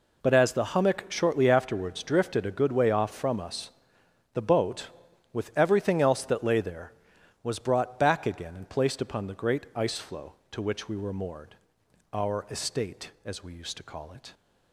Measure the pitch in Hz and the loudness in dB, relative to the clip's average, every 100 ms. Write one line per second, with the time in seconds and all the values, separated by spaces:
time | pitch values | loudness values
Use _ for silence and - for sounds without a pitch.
0 | _ _ 135 131 123 - 107 180 190 185 | _ _ 6 6 6 2 0 2 2 0
1 | - - 170 147 127 127 - 101 92 - | -6 0 0 4 6 6 4 -4 -4 -8
2 | - 160 180 120 101 92 139 127 117 107 | 0 0 2 -2 -2 0 0 4 4 4
3 | 107 - 135 113 87 - - _ _ _ | 0 -2 -2 -2 -6 -12 -14 _ _ _
4 | _ _ _ 131 113 170 95 98 - - | _ _ _ -6 2 2 2 -6 -14 -20
5 | _ _ _ 117 - - 165 202 202 170 | _ _ _ -6 -4 0 4 4 4 4
6 | 135 127 - 120 117 117 95 85 87 _ | 4 2 0 0 2 2 0 -10 -14 _
7 | _ _ _ _ 120 113 127 123 123 - | _ _ _ _ -6 -4 0 0 0 2
8 | 143 160 117 92 87 90 92 - 135 - | 2 4 -2 -6 -12 -12 -6 0 0 0
9 | 123 113 98 95 117 139 - 117 113 - | -6 -4 -6 -4 -2 -2 -4 -4 -4 -4
10 | - 85 71 _ _ - 104 104 - 104 | -10 -12 -12 _ _ -6 -4 -4 -6 -8
11 | 101 95 92 78 76 - _ _ _ _ | -6 -6 -8 -10 -18 -20 _ _ _ _
12 | _ 104 101 104 - 104 - - 101 - | _ -4 -2 -2 -6 -8 -4 -4 -6 -8
13 | - _ 113 95 90 85 82 - - 80 | -18 _ -12 -10 -12 -12 -12 -12 -12 -14
14 | 76 90 - _ _ _ _ | -14 -16 -20 _ _ _ _